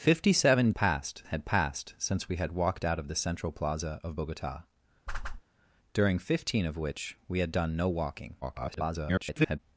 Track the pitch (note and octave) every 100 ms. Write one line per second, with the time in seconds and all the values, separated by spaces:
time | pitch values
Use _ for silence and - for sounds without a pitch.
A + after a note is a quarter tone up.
0 | - E3 G#3 F#3 D3 B2+ A#2 - G2 D2
1 | - - - D#2+ - G2+ D2 - - -
2 | - F#2+ - F2 D#2+ E2+ F2 - E2+ E2
3 | D2 D#2+ F2 F2 E2+ - D2+ D#2 D#2+ D2+
4 | E2+ D#2 D#2 D#2 C#2+ C2+ - _ _ _
5 | - - - - _ _ _ _ _ -
6 | G2+ F2+ - E3 - A2+ E2 D#2+ D2+ -
7 | - - - F2+ E2+ F2 E2 D#2+ F#2 E2+
8 | D2+ - - - C2+ - D2+ - D#2+ E2+
9 | D2+ F#2 - - D#2+ D2+ _